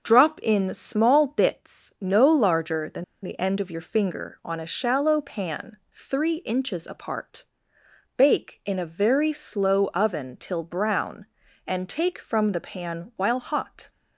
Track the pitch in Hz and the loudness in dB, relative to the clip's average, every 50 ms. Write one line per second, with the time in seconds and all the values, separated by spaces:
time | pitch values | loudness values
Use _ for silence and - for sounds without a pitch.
0 | _ - 226 240 294 311 311 - - - 214 202 190 190 196 - - - - 214 | _ 6 8 8 8 6 2 -4 0 0 2 2 0 -2 -2 -4 -4 -2 2 2
1 | 220 240 269 302 302 262 _ - 196 - - _ _ - - - - - _ _ | 4 6 6 4 4 2 _ 2 2 2 0 _ _ -8 -6 -6 -6 -8 _ _
2 | 190 185 190 214 254 302 320 294 226 185 165 165 160 - 165 160 156 156 _ 165 | -4 0 4 6 6 6 6 4 4 2 2 0 0 -2 -4 -4 -6 -6 _ -10
3 | 175 _ _ _ - 185 - - 185 190 190 196 196 185 - 165 165 - - - | -10 _ _ _ -10 -10 -6 -2 -2 -2 0 -2 -4 -6 -8 -10 -10 -2 0 0
4 | 208 185 - - 85 - - _ _ - 165 165 160 170 - - - 240 254 277 | 0 0 -2 -6 -8 -10 -12 _ _ -8 -6 -6 -6 -6 -6 -2 0 0 0 2
5 | 285 311 302 302 294 - - 220 190 170 151 - - - 208 _ _ _ _ - | 2 2 2 2 0 -4 -6 -6 -4 -4 -4 -6 -8 -14 -16 _ _ _ _ -20
6 | - - - 269 302 330 330 302 - - 233 262 262 - - 165 - - - - | -6 -4 -2 0 0 0 -2 -4 -4 -2 -2 -2 -2 -2 -6 -6 -6 -10 -12 -12
7 | - - 131 - - _ - - - _ _ _ _ _ _ _ _ _ _ _ | -8 -8 -6 -6 -8 _ -8 -10 -10 _ _ _ _ _ _ _ _ _ _ _
8 | _ _ _ - 262 294 240 165 - - - _ _ - 190 185 175 160 165 180 | _ _ _ 2 4 4 4 2 -2 -12 -20 _ _ -6 -4 -4 -4 -6 -2 0
9 | 202 220 262 285 311 311 294 - - - - 208 196 190 196 196 202 - - 175 | 2 2 4 2 2 0 -2 -2 -4 -4 -2 0 2 2 4 2 2 0 0 0
10 | 208 214 190 151 127 131 123 - - - 175 170 165 165 175 180 208 220 202 160 | 0 0 0 -4 -8 -8 -8 -10 -6 -4 -4 -4 -4 -4 -4 -2 0 0 0 -2
11 | - 87 - - - _ _ _ _ _ _ _ _ - 190 185 185 185 - - | -2 -4 -10 -14 -18 _ _ _ _ _ _ _ _ -4 -4 -4 -2 -2 -2 0
12 | 339 359 349 - - - - 220 214 214 185 170 - - - 185 175 175 165 165 | 0 -2 -2 -6 -8 -2 0 0 2 2 0 -2 -6 -6 -10 -8 -8 -6 -6 -8
13 | 170 226 _ - - 220 240 254 - - 302 254 - - _ - - - _ _ | -10 -12 _ -2 0 0 0 -2 -2 -4 -4 -4 -4 -6 _ -14 -14 -14 _ _
14 | _ _ _ | _ _ _